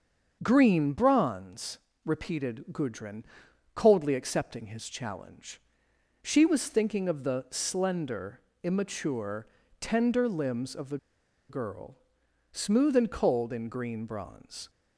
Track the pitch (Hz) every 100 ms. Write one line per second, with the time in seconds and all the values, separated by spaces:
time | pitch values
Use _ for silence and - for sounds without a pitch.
0 | _ _ _ _ - 269 254 170 147 139
1 | 254 269 147 95 95 92 - - _ _
2 | - 156 - 160 131 113 - 160 139 110
3 | 107 107 - - - _ _ - 220 196
4 | 147 131 - 165 - 117 107 113 - -
5 | 117 92 98 90 - - _ _ _ _
6 | _ _ - 294 320 302 - 220 214 208
7 | 185 151 131 127 - - - 185 185 180
8 | 143 104 95 127 _ _ 175 190 190 -
9 | 160 123 101 104 - _ _ _ - 226
10 | 240 240 247 170 135 120 131 - 135 143
11 | _ _ _ _ _ 139 110 101 - -
12 | _ _ _ _ _ - - 220 302 254
13 | 226 - 190 123 117 120 113 127 120 110
14 | 110 107 85 55 - - - _ _